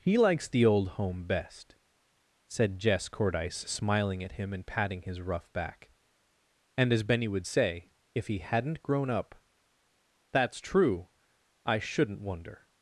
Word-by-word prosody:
"He 190 Hz, +5 st, +5 dB
likes 195 Hz, -10 st, +5 dB
the 120 Hz, -2 st, +5 dB
old 100 Hz, -3 st, +6 dB
home 90 Hz, -2 st, -5 dB
best," -, -, -4 dB, 0.7 s
said 100 Hz, -6 st, 0 dB
Jess 95 Hz, -6 st, +2 dB
Cordyce, 90 Hz, -3 st, -1 dB
smiling 105 Hz, -3 st, 0 dB
at 95 Hz, -, -9 dB
him 100 Hz, -1 st, -6 dB
and 95 Hz, -1 st, -7 dB
patting 100 Hz, -4 st, -2 dB
his 90 Hz, -1 st, -8 dB
rough 90 Hz, -3 st, -6 dB
back. -, -, -7 dB, 0.8 s
And 130 Hz, -2 st, +4 dB
as 115 Hz, -2 st, +4 dB
Benny 115 Hz, +1 st, +2 dB
would 95 Hz, -3 st, -3 dB
say, 85 Hz, 0 st, +1 dB, 0.2 s
if 120 Hz, -4 st, -3 dB
he 105 Hz, -3 st, -2 dB
hadn't 125 Hz, +11 st, -2 dB
grown 140 Hz, -2 st, +1 dB
up, 110 Hz, -7 st, -2 dB, 1.0 s
"That's -, -, +2 dB
true, 90 Hz, 0 st, +3 dB, 0.6 s
I -, -, +2 dB
shouldn't 100 Hz, 0 st, -1 dB
wonder." 95 Hz, -4 st, -10 dB
100 Hz, 150 wpm, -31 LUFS, 90-115 Hz, 1.0 s, old